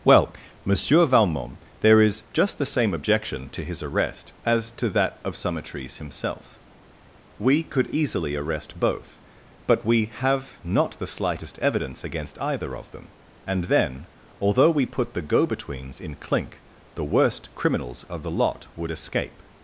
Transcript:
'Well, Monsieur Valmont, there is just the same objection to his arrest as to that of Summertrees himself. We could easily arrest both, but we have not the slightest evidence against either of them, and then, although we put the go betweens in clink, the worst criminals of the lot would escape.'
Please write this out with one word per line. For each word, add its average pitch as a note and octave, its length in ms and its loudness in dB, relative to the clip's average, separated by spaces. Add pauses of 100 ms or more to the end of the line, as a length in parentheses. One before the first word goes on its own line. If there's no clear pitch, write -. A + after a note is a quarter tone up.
'Well, A2+ 320 6 (300)
Monsieur C#3+ 400 4
Valmont, F2+ 560 2 (200)
there A2 200 8
is G#2+ 220 4 (100)
just F#3 240 0
the D3 80 -2
same A2+ 280 2
objection D#2 580 0
to E2+ 120 -8
his E2 200 -6
arrest D#2 500 -4 (100)
as A#2 280 0
to - 180 -2
that F#2+ 340 0
of F#2+ 120 -6
Summertrees D#2 640 -6
himself. - 640 -8 (800)
We C#3 260 2
could C3+ 300 0
easily F#2 420 0
arrest D2+ 440 -4
both, F#2 400 -2 (480)
but A2+ 180 2
we A2+ 200 2
have C3 580 -4
not G#2 340 0
the F#2 100 -4
slightest E2+ 520 -4
evidence F#2 440 -2
against D#2 360 -6
either A2 360 -4
of A1+ 160 -12
them, - 220 -16 (320)
and F#2 200 -2
then, E2+ 420 0 (320)
although G#2+ 320 4
we D3+ 140 2
put - 300 -4
the F2+ 80 -2
go A2+ 240 2
betweens C2+ 540 -8
in D2+ 160 -8
clink, - 480 -4 (300)
the D#2+ 100 -4
worst A#2 500 0
criminals D2 500 -2
of E2 180 -8
the D#2+ 100 -4
lot G#2 440 -2
would E2 160 -4
escape.' - 500 -4 (220)